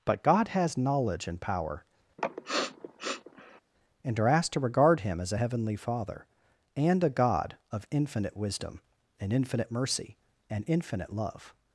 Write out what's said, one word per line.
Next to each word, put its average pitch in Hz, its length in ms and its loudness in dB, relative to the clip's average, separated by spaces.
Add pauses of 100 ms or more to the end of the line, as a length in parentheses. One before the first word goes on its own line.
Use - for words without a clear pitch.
But 107 180 0
God 202 260 4
has 175 280 0
knowledge 127 500 0
and 85 120 -6
power, 78 460 -4 (2250)
and 113 140 -2
are - 100 4
asked 160 260 4
to 151 60 0
regard 135 400 4
Him 92 200 -2
as 90 120 -4
a 101 60 -2
Heavenly 113 400 -2
Father, 117 500 -6 (480)
and 175 280 4
a 160 60 4
God 120 480 2 (140)
of 107 200 -6
infinite 143 460 0
wisdom, 98 440 -6 (380)
and 101 140 -2
infinite 127 380 0
mercy, - 460 -4 (320)
and 104 180 -4
infinite 156 460 -2
love. - 420 -6 (200)